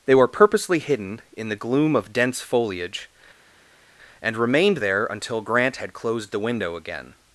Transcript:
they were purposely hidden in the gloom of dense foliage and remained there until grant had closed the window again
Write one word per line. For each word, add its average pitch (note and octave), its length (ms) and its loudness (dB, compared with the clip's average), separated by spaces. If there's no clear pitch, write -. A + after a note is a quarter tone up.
they C3+ 100 6
were C3 120 8
purposely G#3 520 4
hidden G#2+ 420 -4
in A2 160 -10
the G#2+ 60 -2
gloom C#3 400 2
of A2 180 -2
dense A#2+ 280 0
foliage G2+ 680 -4
and A2 160 -4
remained D3 420 2
there G#2 300 0
until A2 360 -6
grant B2 340 0
had G2 180 -12
closed A2+ 380 -4
the G#2+ 80 -2
window G#2 360 -2
again D#2 400 -12